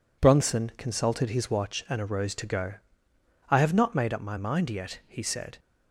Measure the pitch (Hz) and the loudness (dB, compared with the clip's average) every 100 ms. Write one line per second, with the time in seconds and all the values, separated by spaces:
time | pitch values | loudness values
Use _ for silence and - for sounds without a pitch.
0 | _ _ 135 143 - 113 113 - 123 - | _ _ 6 8 4 -2 -4 -6 -6 0
1 | 117 113 120 123 - 107 98 - - 120 | 0 0 -2 -2 0 -2 -2 -8 -6 -6
2 | 104 101 101 - 104 98 95 101 _ _ | -4 -2 -4 -6 -4 -4 -4 -10 _ _
3 | _ _ _ _ _ 135 156 185 240 156 | _ _ _ _ _ 2 4 4 2 2
4 | 117 110 101 104 104 156 147 104 92 - | -2 -4 -6 -6 -2 -2 -2 -4 -8 -14
5 | _ - 113 123 - - _ _ _ | _ -10 -6 -8 -10 -16 _ _ _